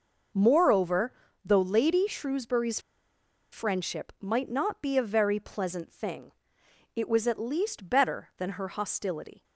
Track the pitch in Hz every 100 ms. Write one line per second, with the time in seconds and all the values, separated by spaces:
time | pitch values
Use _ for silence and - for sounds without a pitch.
0 | _ _ _ 190 208 302 349 196 175 180
1 | 247 _ _ _ 180 202 185 208 294 359
2 | 403 - 277 269 240 240 233 220 _ _
3 | _ _ _ _ _ - 220 185 - 160
4 | - _ 196 233 - 247 381 - 285 269
5 | 226 220 208 208 - - 185 175 165 _
6 | 202 143 147 _ _ _ _ _ _ -
7 | 226 226 226 226 233 311 415 - 175 254
8 | 240 123 - _ 185 185 190 208 202 -
9 | 196 156 - - _